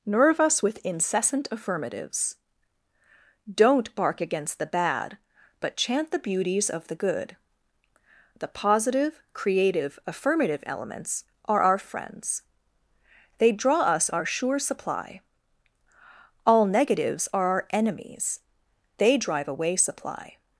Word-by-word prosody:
"Nerve 270 +10 +5
us 315 -5 +5
with 200 0 -2
incessant 210 - +1
affirmatives. 235 - -4 1.2
Don't 230 +4 +5
bark 190 -3 -1
against 160 -3 -4
the - - -4
bad, 175 -2 -2 0.4
but - - -5
chant 300 +7 -1
the 355 - -1
beauties 190 -1 0
of 165 0 -7
the 160 - -8
good." 185 +2 -4 1.0
The - - -8
positive, 255 +9 +1
creative, 190 -7 0
affirmative 275 - -1
elements - - -6 0.2
are 210 -1 +2
our 185 +1 +5
friends. - - -6 1.0
They 230 0 +5
draw 270 +10 +2
us - - +3
our - - -2
sure 270 +2 -1
supply. 275 0 -5 1.2
All 225 -1 +7
negatives 220 +3 +1
are 190 -2 +1
our 185 0 0
enemies. 230 +3 -2 0.6
They 235 +7 +6
drive 150 - -2
away 165 +6 -3
supply. - - 0
215 Hz, 115 wpm, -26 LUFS, 185-265 Hz, 1.2 s, All